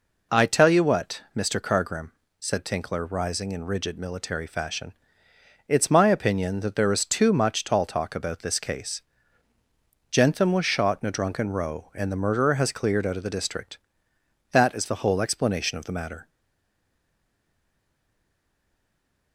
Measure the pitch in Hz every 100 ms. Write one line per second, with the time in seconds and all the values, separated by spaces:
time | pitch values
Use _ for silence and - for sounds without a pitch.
0 | _ _ _ 113 117 - 156 170 160 101
1 | - - - - 98 - - 98 87 82
2 | 80 _ _ _ - 90 - 95 - 87
3 | 85 95 87 87 98 92 85 98 87 82
4 | 90 90 - 80 80 - 78 - - _
5 | _ _ _ _ _ _ - 147 - 160
6 | 208 196 107 98 90 98 104 101 104 101
7 | - - 226 170 110 - - 107 87 -
8 | 80 92 85 85 87 - - 71 - -
9 | _ _ _ _ _ _ _ _ _ _
10 | _ - 127 - 190 185 165 - 101 98
11 | 107 98 95 92 107 98 82 78 - 95
12 | 98 95 101 110 139 139 131 - 113 104
13 | 98 92 98 95 - - - - _ _
14 | _ _ _ _ _ 131 123 110 - -
15 | 110 95 113 - 120 90 - 85 80 90
16 | 82 80 - _ _ _ _ _ _ _
17 | _ _ _ _ _ _ _ _ _ _
18 | _ _ _ _ _ _ _ _ _ _
19 | _ _ _